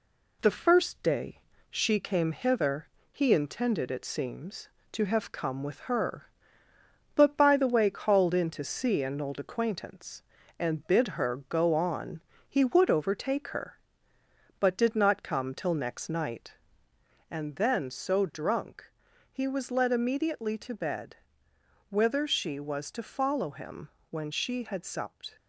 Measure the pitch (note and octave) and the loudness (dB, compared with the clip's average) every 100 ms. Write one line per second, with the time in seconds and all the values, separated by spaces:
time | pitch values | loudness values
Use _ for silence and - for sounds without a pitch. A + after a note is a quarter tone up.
0 | _ _ _ _ G#3 - - F4+ - - | _ _ _ _ 0 2 6 6 4 -2
1 | E3 C3 C3 - _ _ _ - - G#3+ | 0 0 -4 -12 _ _ _ -4 0 0
2 | - F#3 D#3+ D#3 B3+ B3 C#3+ C#3 - _ | 0 0 0 0 0 2 0 -2 -8 _
3 | _ - C#4 F3 D3 - A#3+ G3 B2+ C3+ | _ -2 4 4 2 -2 -2 0 -2 -4
4 | - - B2+ B2 E3 - - _ _ - | -6 -4 -4 -6 -12 -14 -20 _ _ -4
5 | G3 A3 - - C#3+ C3+ C#3+ - - A#3+ | 0 -2 -4 -6 -6 -4 -6 -8 -4 -2
6 | E3+ D3 - _ _ _ _ _ _ _ | -2 -6 -18 _ _ _ _ _ _ _
7 | _ - D4 - C#4+ C#4+ C4 A#3 G#3 - | _ 6 6 8 6 6 4 4 4 2
8 | - G3 F3+ F3+ E3+ - - - B3+ F3+ | 4 6 6 4 0 -2 -8 -2 0 2
9 | C3+ C#3+ C#3 C#3+ - - A3+ F#3 - - | 0 -2 -4 -6 -6 -4 -2 -4 -8 -14
10 | - - _ _ - _ E3+ D#3+ - G3 | -18 -18 _ _ -20 _ -2 -2 2 2
11 | A#3+ D#3 B2+ C3 - D#3+ E3+ D#3 F3 B2 | 2 -2 -2 -2 -4 0 2 2 0 -2
12 | A#2 D#3+ _ _ _ C#4 B3+ F4 F#4 D#3+ | -6 -10 _ _ _ 0 4 4 4 2
13 | F3 G3+ - C#4+ - - - - _ _ | 0 -4 -2 -4 -4 -8 -10 -16 _ _
14 | _ _ _ _ _ _ F#3+ F#3 A#3 A3 | _ _ _ _ _ _ 0 4 0 4
15 | G3+ G3 - D3 C3 C3 F#3 D#3+ B2 - | 4 2 -2 -2 -2 -4 -2 0 -2 -6
16 | - E3 D3 A#2 - - _ _ _ _ | -6 -4 -2 -6 -14 -20 _ _ _ _
17 | _ _ _ E3 D3+ C#3 A3+ A#3 C3 - | _ _ _ -8 -8 -2 0 0 -4 -8
18 | - F#3+ F#3 - D#3 A3 - - - _ | -2 0 0 -2 -2 -2 -4 -18 -20 _
19 | _ _ _ - C4+ C4+ B3 B3 B3 A#3+ | _ _ _ -6 -4 -4 -4 0 0 2
20 | A#3+ C#4 D#4+ - A3 G#3+ - G#3+ D#3+ A2 | 0 -2 -4 -4 -4 -6 -8 -6 -4 -4
21 | A#2+ - _ _ _ _ _ _ _ G3+ | -8 -18 _ _ _ _ _ _ _ 0
22 | A3+ C#4 D4+ - F3 C#3+ D3 C#3+ C#3 - | 2 0 -2 -2 -2 -6 -4 -6 -6 -10
23 | - - C4+ C#4+ D#3+ C3+ - - D3+ _ | -10 -2 -2 0 -4 -6 -12 -12 -14 _
24 | _ D#3 D3+ - - B3 A3+ F#3+ - - | _ -8 -6 -6 -4 -6 -6 -8 -8 -8
25 | G#2+ _ - - | -8 _ -20 -18